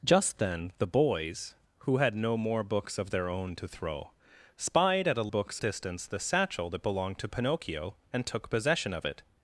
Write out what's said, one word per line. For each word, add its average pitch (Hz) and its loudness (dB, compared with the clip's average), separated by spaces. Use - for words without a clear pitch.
Just 180 4
then 87 0
the 104 2
boys, 95 2
who 131 0
had 127 2
no 113 2
more 110 0
books 101 -2
of 95 -4
their 90 0
own 92 -2
to - -8
throw, 78 -6
spied 185 4
at 135 4
a 110 0
books 101 -2
distance 95 -4
the 101 -4
satchel 175 0
that 90 -6
belonged 95 -2
to 110 -6
Pinocchio, 120 -4
and 123 -2
took - -6
possession 117 0
of 82 -4
it. 73 -6